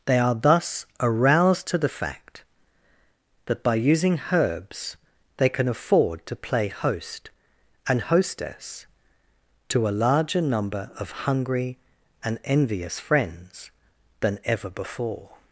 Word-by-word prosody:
They 130 -2 +4
are 125 0 +3
thus 155 +9 +3
aroused 140 +10 +4
to 175 - +1
the 145 -4 +1
fact - - -9 1.0
that - - -3
by 120 - +3
using 160 +8 +3
herbs 100 - -1 0.4
they 130 - +5
can 130 -1 -1
afford 85 -7 +2
to 120 - -7
play 115 -3 -1
host 100 - -5 0.6
and 125 -2 +2
hostess 180 +3 -1 0.8
to 115 -4 +2
a - - 0
larger 145 - +2
number 105 -8 -2
of - - -7
hungry 130 -2 -2 0.5
and 115 0 -2
envious 110 - 0
friends 90 +2 -2 0.5
than 100 -2 -1
ever 110 -5 -2
before. 110 +4 -8
125 Hz, 120 wpm, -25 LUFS, 105-145 Hz, 1.0 s, they